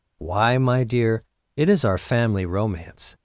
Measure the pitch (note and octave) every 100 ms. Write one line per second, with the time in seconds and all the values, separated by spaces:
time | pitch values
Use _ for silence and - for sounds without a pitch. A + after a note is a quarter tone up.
0 | _ _ D#2 F#2+ A#2 B2+ B2+ B2+ A#2+ B2
1 | A2+ A2+ _ _ _ - D#3+ F#3+ A2+ F#2
2 | - A#2+ A#2 G2 F2+ F#2+ A2 F2 E2+ -
3 | - -